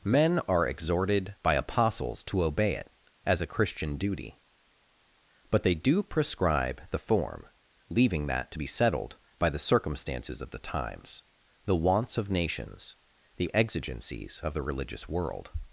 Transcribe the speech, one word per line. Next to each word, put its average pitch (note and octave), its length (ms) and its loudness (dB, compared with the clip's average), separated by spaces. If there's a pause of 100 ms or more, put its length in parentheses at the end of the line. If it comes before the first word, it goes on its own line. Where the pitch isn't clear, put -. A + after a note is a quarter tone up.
Men D#3 440 4
are E2+ 200 4
exhorted F#2 760 0
by D#2+ 100 4
apostles D2 720 0
to F#2 180 0
obey E2 320 0
it, - 160 -10 (340)
as F2+ 160 2
a E2 60 -2
Christian D#2 500 -2
duty. F#2 420 -6 (1120)
But G#2+ 120 2
they F#2 120 4
do C#3 260 2
prescribe D2+ 800 0 (100)
the - 60 -2
form, A1 480 -2 (440)
leaving F2 380 2
that B1+ 240 -2
to D#2 80 -6
be D2+ 100 -2
settled C#2 500 2 (220)
by E2+ 100 4
the D2+ 100 0
circumstances C#2 840 0
of C2 100 -10
the - 80 -12
times, G#1 640 -2 (420)
the G2 100 2
wants F#2 420 2
of G2+ 120 -2
nations, D#2+ 640 -2 (420)
the F2 160 -2
exigencies B1+ 920 -2
of D#2 100 -4
the D2 100 -2
religious C2+ 460 -6
world. D2 420 -4 (220)